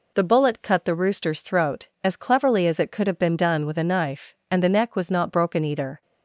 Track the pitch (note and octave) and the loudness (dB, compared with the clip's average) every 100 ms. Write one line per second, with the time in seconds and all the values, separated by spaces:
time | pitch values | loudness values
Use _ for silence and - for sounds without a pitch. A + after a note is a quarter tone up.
0 | _ - F3+ A#3+ C4+ A3+ - F#3 - E3 | _ -4 2 4 4 0 -2 0 0 0
1 | F#3+ G3 E3+ D#3 - F3+ D3+ - - _ | -2 0 -4 -4 -2 0 0 -4 -12 _
2 | F#3+ - - C4 C4+ G#3+ E3+ E3 E3 - | -4 -4 0 2 4 2 2 0 -2 -2
3 | G3 E3+ F3 E3 E3+ D#3+ D3+ D#3 E3+ F#3 | -2 0 0 2 0 0 -2 -2 -2 -2
4 | D#3 C#3 - _ _ F#3 F3+ G3+ A#3 - | -2 -8 -16 _ _ 0 2 2 0 -4
5 | F3 F3+ E3+ F3 E3+ E3 D3+ D3+ C3+ D3 | -2 -2 0 0 0 -2 -4 -4 -6 -10
6 | _ _ | _ _